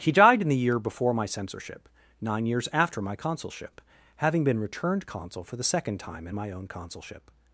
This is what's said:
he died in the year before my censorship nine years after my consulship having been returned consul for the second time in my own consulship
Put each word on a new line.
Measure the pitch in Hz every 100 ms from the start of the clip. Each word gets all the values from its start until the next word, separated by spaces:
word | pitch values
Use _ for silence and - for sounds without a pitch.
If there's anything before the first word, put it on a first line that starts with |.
he | -
died | 151 214 247
in | 165
the | 131
year | 120 120
before | 107 - 123
my | 113 104
censorship | - 98 95 - - - _ _ _
nine | 110 107 113
years | 120 -
after | 151 170 -
my | 98
consulship | 101 156 165 - - - - _ _ _
having | - 151 165
been | 139 113
returned | 104 - 170 196
consul | - 95 87 92
for | 87 120
the |
second | 123 175 - 98
time | - 82
in | 85
my | 101 104
own | 90 95
consulship | 90 87 92 - 80 _ _ _